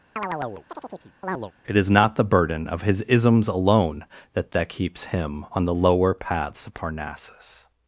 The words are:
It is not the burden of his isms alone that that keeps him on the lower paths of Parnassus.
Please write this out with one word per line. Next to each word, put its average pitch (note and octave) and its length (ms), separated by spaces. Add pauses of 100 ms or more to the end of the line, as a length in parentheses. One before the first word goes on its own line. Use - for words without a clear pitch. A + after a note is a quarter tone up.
(1700)
It G2 80
is G2 140
not G#2 240
the A#2 100
burden E2 440
of E2+ 160
his G2+ 180
isms A#2 460
alone F#2 560 (300)
that - 180
that E2+ 160
keeps - 380
him D#2 460
on F#2+ 120
the F2 100
lower F2+ 400
paths D2+ 540
of G#2+ 80
Parnassus. - 920 (200)